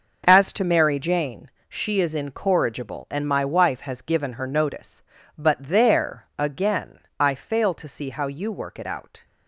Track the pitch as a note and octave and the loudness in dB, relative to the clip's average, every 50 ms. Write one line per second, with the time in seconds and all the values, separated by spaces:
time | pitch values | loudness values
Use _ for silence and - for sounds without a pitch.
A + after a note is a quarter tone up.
0 | _ _ _ _ - F3 F#3 G3 F#3+ - - - F#3+ F3 E3+ E3+ D#3+ D3+ C#3+ C#3+ | _ _ _ _ 6 8 8 8 8 4 -2 -4 0 2 4 4 4 4 2 -2
1 | C3+ E3 F3+ F3 D#3 C3 A2+ F2 - - _ _ _ _ - - - A3 G#3 G3 | 0 0 0 0 0 -4 -6 -12 -18 -20 _ _ _ _ -8 -6 -4 -2 0 0
2 | F3 D#3+ D#3 D3+ C#3+ C#3+ - - - G3 F#3 E3+ C#3 A#2 A2+ - A#2+ G#2 F2 C#2+ | 0 0 0 -2 -4 -4 -8 -4 0 2 2 2 2 0 -2 -6 -8 -8 -8 -12
3 | C2 _ - D3 D3 D3 C#3+ C#3 C#3 C#3 D3+ F3+ F3+ D#3 C3 - - C#3 B2+ - | -10 _ -4 -4 -2 0 0 0 0 2 4 4 4 4 2 -4 -6 -8 -8 -8
4 | - - E3 D#3 C#3+ B2+ A#2 A#2 C3 C3 C#3 D3+ D#3 C#3+ - - - - - - | -2 -2 0 0 0 -4 -6 -6 -6 -2 0 0 0 0 -4 -8 -8 -8 -10 -10
5 | _ _ _ - - _ _ - D3 D#3 D3 - C3+ C3 E3+ G#3+ B3 A#3+ E3+ B2+ | _ _ _ -20 -20 _ _ 0 0 0 0 0 -4 0 2 4 4 4 4 2
6 | F#2+ - - A#2+ _ _ _ - D3 D3 C3+ C3+ F#3 G#3+ G#3 D3 F#2 A1+ - - | 0 -2 -8 -14 _ _ _ -4 -4 -4 -2 -2 -2 0 0 -2 -4 -8 -18 -20
7 | _ _ _ _ C#3+ C#3+ C#3 - - - A3 A3+ A3+ G3 E3+ - - C#3+ - - | _ _ _ _ 0 0 0 -2 -6 -2 0 2 2 0 0 -2 -6 -8 -6 -6
8 | D3+ C3+ B2 - C#3+ C#3 C#3 C#3+ F#3+ A3+ G3+ C#3 G#2 F2 _ - G#2 G2 F2+ D2+ | -6 -6 -4 -4 -4 -4 -4 -6 -6 -6 -4 -6 -8 -8 _ -10 -8 -8 -8 -8
9 | - _ - - _ _ _ _ _ | -10 _ -20 -20 _ _ _ _ _